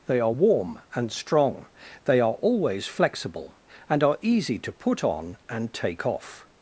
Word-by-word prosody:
They 130 -3 +2
are 115 -1 +2
warm 205 - +2
and 120 -3 -3
strong, 140 +3 +1 0.4
they 125 - +5
are 115 -2 +3
always 200 - +1
flexible, - - -2 0.3
and 150 -1 +3
are 145 0 +4
easy 225 -2 +1
to - - -7
put 250 0 -2
on 85 +3 -2
and 115 -1 -6
take - - -4
off. - - -5
130 Hz, 165 wpm, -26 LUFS, -, 0.4 s, they